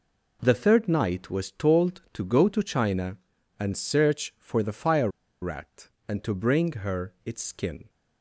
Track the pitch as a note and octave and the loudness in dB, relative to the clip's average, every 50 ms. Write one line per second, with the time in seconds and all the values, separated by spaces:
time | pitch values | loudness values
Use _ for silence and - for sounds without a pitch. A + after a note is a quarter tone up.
0 | _ _ _ _ _ _ _ _ - B2 A#2+ - - G3+ A3 A#3 G#3+ - D#3+ D#3 | _ _ _ _ _ _ _ _ 2 2 2 4 4 4 4 4 4 2 2 2
1 | A#2+ F2+ F2+ F2+ - - F#2+ G2 F#2+ - _ - - D3+ D#3 E3+ F3 F3+ F3+ - | 2 0 -2 -4 -6 -4 -4 -4 -4 -6 _ 0 2 4 4 4 4 0 -4 -8
2 | _ _ _ - F#2+ F2+ A2 C3 F3 G#3 G3+ A3 G3 - - C#3 A#2 G2+ G2 F#2 | _ _ _ -8 -4 2 4 4 4 4 2 -2 -4 -2 -2 -2 0 0 0 -2
3 | F#2 F#2 F#2+ - _ _ _ _ _ _ _ _ G#2 G2+ F#2+ - - - - C#3+ | -4 -6 -8 -12 _ _ _ _ _ _ _ _ -4 -4 -4 -4 -6 -2 0 2
4 | D#3 D3 D3+ - - - _ _ _ - - A#2 G#2 G#2+ G#2+ - - E3 D#3+ D3+ | 2 2 0 -2 -8 -14 _ _ _ -4 -2 -2 -2 -2 -6 -4 -2 0 2 2
5 | B2+ G2+ - _ _ _ _ _ F#2 F2 D#2 C#2+ - _ _ - - _ _ _ | 0 0 -4 _ _ _ _ _ -8 -8 -8 -8 -14 _ _ -20 -20 _ _ _
6 | _ - G#2 G2+ - - G#2 F#2 G#2 A#2 C3+ D#3+ E3+ E3+ C#3 G#2+ F#2+ G2+ F#2 F2+ | _ -8 -8 -6 -4 -4 -4 -2 0 0 2 2 0 -2 -4 -6 -6 -4 -4 -4
7 | F2+ F#2+ _ _ _ A#2 A2+ - - - - - - F2 D2+ D2+ - - _ _ | -6 -8 _ _ _ -12 -10 -10 -12 -14 -8 -6 -8 -6 -6 -10 -16 -20 _ _
8 | _ _ _ _ | _ _ _ _